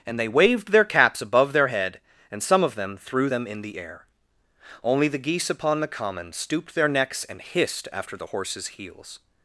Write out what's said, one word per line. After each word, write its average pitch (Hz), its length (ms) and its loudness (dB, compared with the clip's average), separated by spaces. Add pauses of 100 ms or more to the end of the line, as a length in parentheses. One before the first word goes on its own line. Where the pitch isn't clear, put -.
and 117 140 -6
they 113 80 0
waved 196 440 4
their 208 140 8
caps 139 360 4
above 123 320 2
their 143 140 4
head, 98 320 -4 (300)
and 104 120 -10
some 190 220 4
of 127 120 -2
them 98 220 -6
threw 131 320 -2
them 123 200 -2
in 104 140 -10
the 104 180 -10
air. 87 280 -14 (760)
Only 139 260 2
the 143 100 -4
geese 160 300 -4
upon 151 320 0
the 156 60 -2
common 92 460 -8
stooped - 420 -6
their 151 140 2
necks 135 360 -2
and 95 160 -14
hissed - 500 -4
after 98 260 -10
the 85 100 -10
horses' 95 440 -8
heels. - 520 -16 (240)